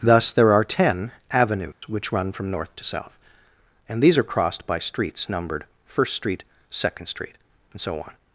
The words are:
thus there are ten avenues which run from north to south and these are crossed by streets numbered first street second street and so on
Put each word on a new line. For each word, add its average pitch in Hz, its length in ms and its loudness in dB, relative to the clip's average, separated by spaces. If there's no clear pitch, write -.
thus 113 280 6
there 113 200 6
are 104 120 6
ten 110 500 0
avenues 104 580 -2
which 107 240 -6
run 95 200 -2
from 98 200 -6
north 82 240 -6
to - 80 -16
south - 340 -8
and 113 140 -2
these 165 160 6
are 117 60 2
crossed - 420 -2
by 85 120 -2
streets - 500 -6
numbered 85 360 -6
first - 280 -2
street 95 300 -4
second - 380 -6
street - 300 -12
and - 80 -14
so 80 200 -6
on - 160 -16